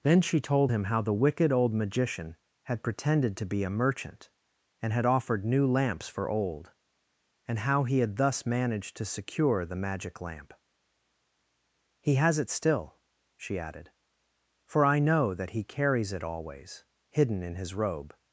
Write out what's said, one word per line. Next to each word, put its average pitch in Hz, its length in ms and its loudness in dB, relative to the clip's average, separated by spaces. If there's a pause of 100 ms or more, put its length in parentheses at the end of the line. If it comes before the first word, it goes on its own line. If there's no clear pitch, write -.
Then 170 180 6
she 165 180 0
told 139 320 2
him 107 160 0
how 113 160 2
the 107 120 0
wicked 143 380 2
old 123 220 4
Magician 107 640 -2 (260)
had 120 200 -4
pretended 135 540 0
to 107 80 -4
be 101 180 -2
a 92 60 -2
merchant, 110 600 -2 (520)
and 110 120 -2
had 120 120 0
offered 123 380 2
new 131 260 2
lamps 123 380 0
for - 220 -6
old, 87 420 -4 (760)
and 117 120 -2
how 139 240 0
he 131 160 2
had 107 180 0
thus 135 280 0
managed 120 520 -2
to 110 80 -4
secure 107 600 0
the 85 100 -8
Magic 95 460 -6
Lamp. 80 320 -12 (1500)
"He 143 160 2
has 151 240 2
it 127 100 -4
still," 120 460 -2 (400)
she - 240 -6
added, 80 320 -10 (760)
"for 151 200 2
I 143 140 4
know 147 340 4
that 90 180 -6
he 110 120 -2
carries 123 500 0
it 87 100 -6
always, 80 600 -10 (240)
hidden 113 340 2
in 87 120 -6
his 90 200 -8
robe." 85 400 -4 (180)